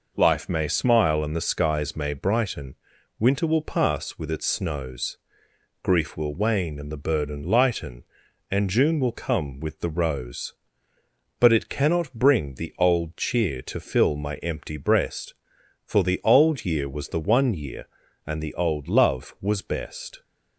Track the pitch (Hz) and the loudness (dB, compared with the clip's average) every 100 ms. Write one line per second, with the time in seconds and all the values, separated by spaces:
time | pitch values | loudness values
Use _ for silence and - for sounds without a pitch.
0 | _ - 85 78 - 80 78 - 123 117 | _ 2 4 4 -2 -2 -2 0 2 4
1 | 85 78 76 80 - - 82 76 76 78 | 4 2 0 -2 -4 0 0 0 -2 -4
2 | 73 71 95 113 107 - 67 - _ _ | -4 -2 0 0 -2 -6 -10 -14 _ _
3 | _ _ 113 139 160 160 - 180 117 73 | _ _ 2 2 0 0 0 0 0 0
4 | - - 76 80 - - 87 73 65 64 | -6 -8 -4 -4 -4 -4 -4 -4 -6 -8
5 | - - _ _ _ _ _ _ - 90 | -10 -12 _ _ _ _ _ _ 0 2
6 | 80 - 76 76 110 107 85 73 73 73 | 0 -4 -4 0 0 0 -2 -4 -6 -4
7 | 82 78 73 73 80 113 131 - 73 60 | -2 0 -2 -4 0 2 2 -2 -10 -12
8 | - _ _ _ _ 98 98 101 147 160 | -20 _ _ _ _ 0 2 2 2 2
9 | 127 - - 110 73 67 78 - 85 80 | -2 -4 -2 -2 -2 -6 -8 -4 -4 0
10 | 82 71 62 64 - _ _ _ _ _ | 0 -2 -6 -10 -12 _ _ _ _ _
11 | _ _ _ _ 123 110 - - 143 175 | _ _ _ _ 4 4 0 0 2 2
12 | 165 113 131 120 73 69 85 - 90 87 | -2 2 4 4 0 -6 -8 2 4 4
13 | 82 - - 123 95 65 - 85 - 120 | 0 -6 -2 0 0 -2 -8 -10 -2 2
14 | 95 73 73 73 85 76 - 76 90 107 | 2 2 -4 -4 -4 -6 -6 -4 2 2
15 | 67 - - _ _ _ _ _ _ 104 | 2 -6 -14 _ _ _ _ _ _ 2
16 | 92 90 107 131 160 147 92 78 69 69 | 2 0 4 6 4 0 0 0 -2 -4
17 | - 85 82 123 135 90 71 57 58 _ | -4 -4 2 2 2 0 -4 -8 -12 _
18 | _ _ - 78 76 - 87 76 73 110 | _ _ -6 -4 -4 0 0 0 0 2
19 | 104 65 - - 98 104 - 71 58 - | 2 0 -10 -6 -2 -2 -2 -4 -4 -12
20 | - - _ _ _ | -16 -18 _ _ _